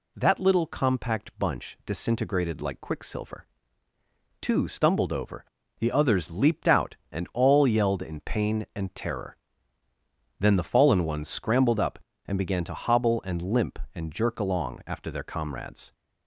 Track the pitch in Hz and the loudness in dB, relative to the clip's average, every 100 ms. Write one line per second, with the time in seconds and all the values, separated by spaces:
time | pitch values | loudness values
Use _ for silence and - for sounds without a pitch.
0 | _ - 139 - 190 185 165 - 131 127 | _ 0 0 4 2 2 0 0 0 0
1 | 127 110 - - 95 64 - - - 98 | -2 -4 -4 -4 -2 -2 -8 -16 -8 -4
2 | - 117 95 95 85 71 71 67 - 170 | 0 0 0 -2 -2 -4 -6 -8 -8 -8
3 | - 60 55 - _ _ _ _ _ _ | -6 -10 -10 -14 _ _ _ _ _ _
4 | _ _ _ _ - 226 90 - 156 180 | _ _ _ _ 0 0 0 0 2 2
5 | 90 76 62 57 _ _ _ _ 113 139 | 0 -2 -4 -10 _ _ _ _ 0 2
6 | 151 95 82 85 143 156 - 123 - - | 2 2 0 2 2 2 2 2 0 -10
7 | _ 78 87 120 131 147 139 107 101 95 | _ -8 -6 0 4 6 4 4 2 0
8 | - 78 - 110 104 110 107 104 95 - | -4 -8 -2 0 0 -2 -4 -6 -6 -6
9 | 90 65 50 - _ _ _ _ _ _ | -6 -6 -10 -16 _ _ _ _ _ _
10 | _ _ _ _ 104 95 - 120 147 95 | _ _ _ _ 2 2 2 4 6 4
11 | 80 76 73 - - 123 127 107 82 - | 2 -2 -4 -6 0 2 4 2 0 -4
12 | - _ - 98 92 90 82 82 - 120 | -20 _ -4 -2 0 -2 -2 -6 0 2
13 | 120 117 92 87 90 120 82 - - 87 | 2 0 -2 -4 0 0 0 -4 -8 -6
14 | 80 - 117 - 98 92 65 62 - 87 | -6 -2 -2 0 -2 0 -2 -6 -10 -8
15 | 82 71 - 82 76 64 50 - - _ | -6 -8 -6 -6 -4 -6 -10 -14 -20 _
16 | _ _ | _ _